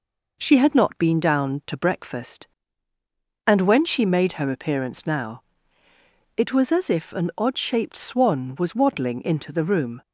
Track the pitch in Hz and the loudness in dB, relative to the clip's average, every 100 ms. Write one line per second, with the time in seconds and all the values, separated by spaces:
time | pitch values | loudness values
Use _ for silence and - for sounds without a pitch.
0 | _ _ _ _ - 277 285 277 185 - | _ _ _ _ 2 4 6 4 2 2
1 | 165 160 160 147 139 139 - 139 175 190 | 0 2 2 2 0 -4 -6 -2 -2 -2
2 | - 123 120 - - _ _ _ _ _ | -8 -10 -10 -16 -20 _ _ _ _ _
3 | _ _ _ _ - 208 185 240 330 - | _ _ _ _ 2 2 4 4 2 0
4 | 202 180 185 - 139 131 - 139 127 - | 2 2 0 -2 -4 -4 -4 -2 -4 -6
5 | - 151 113 117 _ _ _ _ _ _ | -4 -4 -6 -12 _ _ _ _ _ _
6 | _ _ _ - 247 262 262 339 370 170 | _ _ _ -4 0 2 2 0 2 -2
7 | - - 170 - 226 - - 233 214 - | -2 -4 -4 -2 -4 -2 -2 -2 -4 -6
8 | - 247 254 139 127 131 175 226 277 - | -4 2 2 0 -4 -4 -4 2 0 0
9 | 123 120 - 156 - 147 156 196 123 120 | -4 -2 -2 -2 -2 -4 0 -2 -2 -8
10 | _ | _